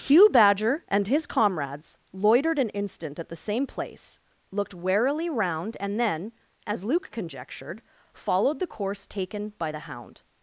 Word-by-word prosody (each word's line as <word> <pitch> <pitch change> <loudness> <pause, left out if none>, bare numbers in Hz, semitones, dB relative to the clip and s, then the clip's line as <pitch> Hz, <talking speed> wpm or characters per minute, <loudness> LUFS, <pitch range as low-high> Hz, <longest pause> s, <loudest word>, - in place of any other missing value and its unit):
Hugh 345 +10 +10
Badger 220 - +5
and 200 0 +2
his 295 +6 +2
comrades 150 -8 0 0.2
loitered 235 - +4
an 260 -5 +2
instant 185 -7 -6
at 165 - -7
the 165 - -7
same 220 - -2
place, - - -6 0.3
looked 200 +1 -3
warily 225 - +1
round, 210 - -2
and 200 +2 -3
then, 210 -3 0 0.3
as 210 -3 -3
Luke 330 - 0
conjectured, 170 - -8 0.3
followed 215 - +1
the 370 - 0
course 200 - -4
taken 210 +2 -5
by 160 -2 -2
the 155 0 -9
hound. 120 -1 -12
205 Hz, 155 wpm, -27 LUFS, 180-240 Hz, 0.3 s, Hugh